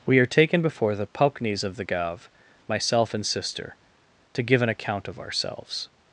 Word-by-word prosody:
We 130 - +6
are 125 - +7
taken 155 +7 +5
before 115 -10 0
the 105 0 -4
Poknees 115 -4 0
of 100 -3 -6
the 100 - -5
gav, 85 -2 -4 0.4
myself 115 -2 +2
and 105 -2 -3
sister, - - -3 0.6
to 130 - -2
give 125 +1 +4
an 120 - +3
account 100 -2 -3
of - - -11
ourselves. - - -4
115 Hz, 175 wpm, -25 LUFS, 100-130 Hz, 0.6 s, are